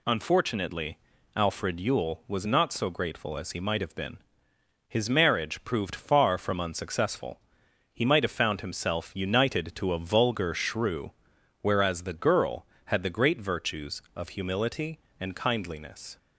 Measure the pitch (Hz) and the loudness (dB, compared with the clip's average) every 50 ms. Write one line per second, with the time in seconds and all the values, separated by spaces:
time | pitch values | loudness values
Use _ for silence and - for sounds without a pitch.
0 | _ 120 117 110 - - 175 185 170 - - 101 90 82 87 82 78 76 73 _ | _ 0 -2 -2 2 2 2 2 2 2 -2 -2 -4 -4 -4 -6 -6 -6 -8 _
1 | _ _ _ _ _ _ _ 104 107 98 - - - 95 85 85 90 117 139 110 | _ _ _ _ _ _ _ 0 2 2 0 0 -4 -2 -2 -2 0 0 2 2
2 | 85 80 80 - _ - 101 95 95 104 120 151 170 143 - - 117 95 85 - | 0 -2 -4 -6 _ -6 -6 -4 -2 0 2 0 0 0 -2 -4 -4 -4 -2 -2
3 | 92 85 80 - - - 76 71 78 - - - 90 107 107 107 95 80 - - | -4 -4 -4 -8 -8 -6 -6 -6 -6 -6 -6 -4 -2 -2 0 -2 -2 -4 -4 -8
4 | 78 65 - - _ _ _ _ _ _ _ _ _ _ _ _ _ _ - 117 | -6 -6 -8 -14 _ _ _ _ _ _ _ _ _ _ _ _ _ _ -4 -2
5 | 104 107 127 151 165 156 117 90 78 76 - - _ - 123 110 98 90 - - | 0 2 4 4 4 4 4 2 -2 -4 -6 -10 _ -2 0 0 0 -2 -6 -12
6 | - - 147 147 131 101 92 90 - - 95 87 85 82 80 - - - - - | 0 4 4 6 6 4 2 0 0 -2 -2 -2 -2 -4 -4 -6 -6 -4 0 0
7 | 110 101 - - - 64 - _ _ _ _ _ _ _ _ _ _ _ _ - | 0 0 -2 -8 -8 -10 -10 _ _ _ _ _ _ _ _ _ _ _ _ -2
8 | 117 127 147 156 123 - - - 120 110 104 95 - 92 85 - - 92 85 82 | 2 4 4 4 4 0 2 2 2 2 2 0 -4 -8 -6 -2 -2 0 0 0
9 | - - - 95 95 95 107 123 135 131 - 92 80 80 - - 101 92 87 82 | -4 -6 -6 -4 0 2 4 4 4 4 2 -2 -2 -2 -6 -2 0 0 0 0
10 | 82 82 104 110 123 123 113 107 98 85 78 - - - - 113 117 104 85 73 | 0 2 4 4 4 4 2 0 -2 -2 -2 -2 -4 -2 -2 0 -2 0 -2 -4
11 | 71 - _ _ _ _ _ _ _ _ _ _ - 101 104 101 98 95 92 85 | -6 -10 _ _ _ _ _ _ _ _ _ _ 2 4 4 6 4 4 2 0
12 | 90 95 82 80 - 151 180 170 104 65 58 - - _ _ _ _ - 110 98 | -4 -6 -8 2 4 4 4 6 4 2 -2 -8 -12 _ _ _ _ -2 0 0
13 | 90 92 87 107 127 151 175 120 101 98 90 80 - - - 78 73 73 - - | 0 -2 0 2 2 2 2 0 -2 -2 -2 -2 -2 -6 -6 -6 -6 -8 -8 -12
14 | _ _ _ - 87 - - 101 92 90 92 98 110 120 - - 151 160 160 _ | _ _ _ -8 -8 -6 -6 -4 -2 -2 0 0 0 -2 -2 -4 -6 -6 -8 _
15 | _ _ _ _ 95 95 90 - - 127 120 110 92 87 80 76 76 71 - - | _ _ _ _ -8 -6 -6 -2 0 0 0 0 -4 -6 -8 -10 -10 -14 -14 -14
16 | - - - _ _ _ _ | -14 -14 -16 _ _ _ _